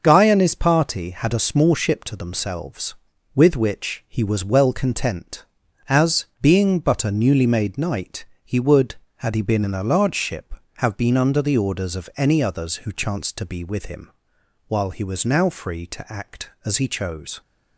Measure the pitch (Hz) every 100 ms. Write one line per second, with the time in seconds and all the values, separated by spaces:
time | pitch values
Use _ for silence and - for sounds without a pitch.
0 | 165 165 214 202 180 - 170 165 151 95
1 | 85 92 113 110 - 143 165 151 - -
2 | - 98 87 87 101 87 80 - - -
3 | _ _ _ 131 170 135 107 98 - -
4 | _ - 104 104 98 131 135 - 131 117
5 | 123 90 - - _ _ _ _ - 135
6 | 160 - - _ 139 185 196 185 147 127
7 | 107 104 123 139 123 117 104 110 170 113
8 | 90 - - _ _ 123 131 143 127 -
9 | _ _ 120 113 101 110 101 95 104 170
10 | 202 - - - _ - _ - 120 -
11 | 120 127 127 139 143 131 98 92 92 92
12 | - - 139 156 113 87 82 - - -
13 | - 101 - - 92 87 85 104 - 69
14 | - _ _ _ _ _ _ 107 98 -
15 | 98 92 117 147 185 - - 85 87 -
16 | - 104 - - - _ 117 110 135 -
17 | 92 78 71 - _ _ _